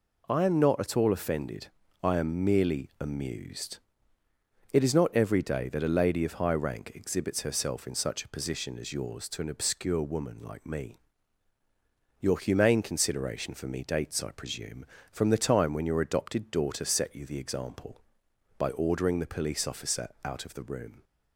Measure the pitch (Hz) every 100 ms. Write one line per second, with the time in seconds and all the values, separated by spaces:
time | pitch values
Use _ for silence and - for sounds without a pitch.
0 | _ _ - 135 185 165 147 - 101 123
1 | 113 92 - 78 64 50 - _ _ _
2 | 90 90 80 85 95 98 90 73 65 _
3 | 73 71 65 57 50 - - - _ _
4 | _ _ _ _ _ _ _ 139 131 147
5 | 175 117 104 101 - 65 64 73 80 85
6 | 90 85 80 - 87 80 73 58 - -
7 | - 90 78 - 76 69 73 62 - 65
8 | - - - 80 73 80 - 60 58 71
9 | 62 57 - - 78 71 - - 92 85
10 | 73 80 65 57 55 53 - 76 58 57
11 | _ _ _ _ _ _ _ _ _ _
12 | _ _ 101 87 - 95 110 117 - 80
13 | - 69 65 55 - - 65 64 67 78
14 | 73 - 55 - 67 58 53 58 - -
15 | - - 107 110 - 113 80 76 82 80
16 | 80 - - 117 104 82 71 - 78 -
17 | - 69 69 71 65 67 64 57 - -
18 | _ _ _ _ _ _ 69 - 82 85
19 | 90 87 80 - 76 76 - - 73 -
20 | 60 - 71 64 - - 62 65 58 60
21 | _ _ _